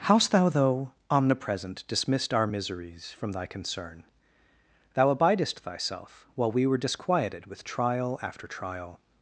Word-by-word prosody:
Hast 215 +2 +7
thou 185 -3 +6
though 135 -3 +2 0.2
omnipresent 125 -9 +1
dismissed 135 -1 0
our 110 -1 +4
miseries 90 -5 -7
from 110 -3 -7
thy 90 -1 -6
concern? 90 -4 -8 0.9
Thou 130 +1 +6
abidest 165 - +3
thyself - - -7
while 120 -3 +1
we 125 +3 +2
were 135 -1 +3
disquieted 140 +6 -1
with - - -14
trial 125 +1 -1
after - - -8
trial. 90 -2 -9
125 Hz, 135 wpm, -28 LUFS, 95-135 Hz, 0.9 s, Hast